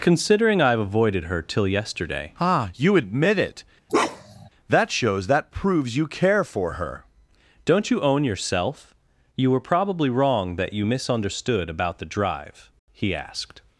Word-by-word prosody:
'Considering 190 +3 +4
I've 120 -3 +4
avoided 105 -3 0
her 85 -2 -4
till 100 +5 -1
yesterday' 95 -6 -4
'Ah, 170 - +1
you 175 - +3
admit 160 - +3
it! - - -2 1.0
That - - +4
shows 95 -1 0
that 145 +2 +2
proves 155 - -1
you 155 +1 0
care 190 +6 +3
for - - -4
her.' - - -8 0.6
'Don't 210 +5 +2
you 225 - +2
own 140 +1 +3
yourself 100 -9 -3 0.4
you 130 0 +2
were 130 - +3
probably 175 -4 0
wrong 120 -9 +1
that 95 +1 -4
you 105 0 -2
misunderstood 115 -4 -2
about 85 +1 -4
the - - -9
drive?' - - -5 0.2
he - - -3
asked. - - -8
130 Hz, 150 wpm, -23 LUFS, -, 1.0 s, Considering